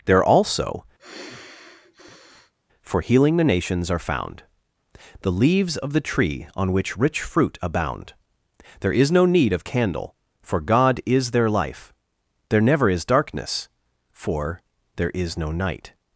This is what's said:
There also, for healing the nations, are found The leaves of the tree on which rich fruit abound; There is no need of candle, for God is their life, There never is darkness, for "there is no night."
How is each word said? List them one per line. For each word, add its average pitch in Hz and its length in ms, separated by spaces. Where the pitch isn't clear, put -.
There 92 180
also, - 600
for 87 200
healing 139 340
the 170 80
nations, 90 460
are 87 100
found 50 440
The 95 100
leaves 165 460
of 143 140
the 151 80
tree 78 560
on 92 160
which 95 240
rich 135 260
fruit - 400
abound; 76 520
There 98 120
is 135 180
no 180 160
need 175 260
of 87 120
candle, 101 500
for - 180
God 120 460
is 123 240
their 117 200
life, 90 420
There 107 120
never 131 280
is 90 160
darkness, - 640
for 80 500
"there 87 160
is 87 260
no 78 140
night." 85 420